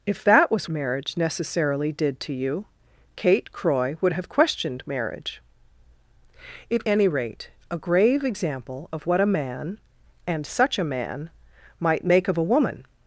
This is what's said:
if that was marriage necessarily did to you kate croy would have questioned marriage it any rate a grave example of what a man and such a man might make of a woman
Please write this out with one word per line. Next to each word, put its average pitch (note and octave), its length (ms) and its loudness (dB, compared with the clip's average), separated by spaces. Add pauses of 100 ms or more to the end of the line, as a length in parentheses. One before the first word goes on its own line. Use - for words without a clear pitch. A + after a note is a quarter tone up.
if - 180 -4
that C4 260 6
was - 200 -2
marriage C#3 480 -4
necessarily D3+ 720 0
did C#3+ 300 -2
to - 120 -8
you C3+ 340 -4 (500)
kate F#3 340 2
croy C#3 500 0
would F3+ 120 2
have F3 160 -6
questioned D#3 580 0
marriage A#2+ 560 -6 (1300)
it A#3 160 0
any G#3 220 4
rate B2+ 420 -4 (200)
a F3 60 -4
grave G#3 460 2
example D3+ 680 -6
of D#3 140 -8
what F3+ 160 2
a G3+ 60 4
man D3 520 -2 (480)
and D#3 200 -4
such - 320 0
a F3+ 60 -2
man C3 440 -6 (520)
might E3 240 0
make F3+ 240 4
of E3 80 0
a E3 60 0
woman F#3 440 0 (200)